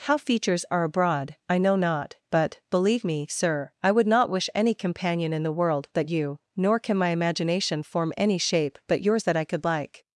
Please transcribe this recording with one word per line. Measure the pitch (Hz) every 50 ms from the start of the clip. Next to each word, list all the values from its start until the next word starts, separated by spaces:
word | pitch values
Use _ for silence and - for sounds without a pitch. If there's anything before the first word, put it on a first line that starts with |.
| -
How | - 294
features | 294 - - 240 220 - 196 180 175 - -
are | - 175 170
abroad, | 160 - 185 180 175 160 143 139 165 156 _ _
I | - 180 180
know | 185 196 196
not; | 196 180 170 165 147 135 - - _ _ _
but, | - 165 160 156 - - _ _
believe | - 180 185 208 233 240 -
me, | 180 156 147 147 -
sir, | - - - 170 156 147 139 - _ _ -
I | 190
would | 208 233 226
not | 214 220 240 247 -
wish | 185 190 - - -
any | 202 220 233 214
companion | - - 180 175 - - 175 170 170 170 160
in | 160 156 156
the | 160
world | 151 170 175 170 151 143 143 _ _
but | 170 151 151
you, | 170 160 147 143 143 - _ _ _
nor | 190 180 202 220 226
can | - - 208
my | 196 180 175
imagination | 170 170 170 170 170 - 170 165 175 190 - - 170 151 156
form | - - 175 165 160 -
any | - 196 214 196 165
shape | - - - 165 151 139 _ - _
but | - 170 139 -
yours | 202 220 226 -
that | 180 165
I | 160 156
could | - - 160 147
like. | 170 165 151 139 - - - _ _ _ _